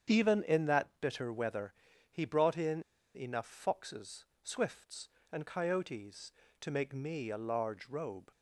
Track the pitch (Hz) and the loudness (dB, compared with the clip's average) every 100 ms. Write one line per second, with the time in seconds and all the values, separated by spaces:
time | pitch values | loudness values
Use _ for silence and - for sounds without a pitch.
0 | - 220 214 214 - 160 151 143 - _ | 6 6 8 4 6 4 6 4 2 _
1 | 143 - 120 113 113 104 101 _ _ _ | -4 -2 -6 -2 -2 -2 -6 _ _ _
2 | _ - 151 151 160 165 160 156 - _ | _ -6 0 4 4 4 -2 -2 -6 _
3 | _ 123 123 120 - - - - - 131 | _ -10 -4 -4 -4 -4 -2 -2 -6 -12
4 | 101 - _ _ - - 214 - _ - | -14 -16 _ _ -10 -2 -2 -2 _ -14
5 | - _ _ 156 151 185 170 185 180 117 | -14 _ _ -8 -6 -2 0 0 -2 -8
6 | 101 - - _ _ _ - 139 139 135 | -10 -16 -18 _ _ _ -4 -2 -2 -4
7 | 147 165 113 107 113 117 110 101 - 143 | -6 -4 -4 -4 0 0 0 -4 -8 -6
8 | 151 95 - _ | -6 -8 -16 _